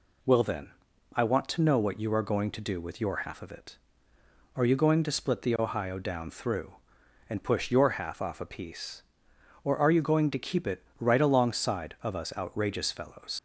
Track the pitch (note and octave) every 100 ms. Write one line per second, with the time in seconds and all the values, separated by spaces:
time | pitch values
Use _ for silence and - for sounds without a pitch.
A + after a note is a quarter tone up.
0 | _ _ B2+ B2 G#2+ D#2+ - _ _ _
1 | _ - A2+ C3 - - D#3+ C3 G#2 G2
2 | G#2+ A2 G2+ G#2 G#2 - G#2+ F2+ E2+ -
3 | G#2+ E2 - - F2+ - - - _ _
4 | _ _ _ _ _ - A#2+ C3+ D#3 D#3+
5 | D#3 - - A#2+ B2 A2+ A2 A2 F#2+ F#2+
6 | F#2+ E2+ E2 - B2 G2+ - - _ _
7 | _ _ - G#2 - A2 - B2 C#3 -
8 | E2 - F#2 - F2 - F2 - - -
9 | _ _ _ _ _ - C#3 C#3+ D3 E3+
10 | D3+ D#3 D3+ C3+ - F3+ G#2 F#2 _ _
11 | A#2 B2 D3+ C3 B2 - - F#2+ D#2 -
12 | A#2 F#2 E2 - F2+ - G#2 F2+ - -
13 | D#2+ - - -